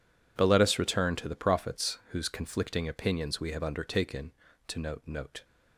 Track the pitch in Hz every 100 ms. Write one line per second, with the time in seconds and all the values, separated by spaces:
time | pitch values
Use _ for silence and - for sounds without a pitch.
0 | _ _ _ - 95 101 101 - 87 -
1 | 90 85 78 - 101 90 - - - -
2 | - 90 80 - 85 - 90 87 82 -
3 | 101 87 73 - 82 78 80 - 80 101
4 | 87 65 76 _ - _ - 85 78 76
5 | - 76 69 - _ _ _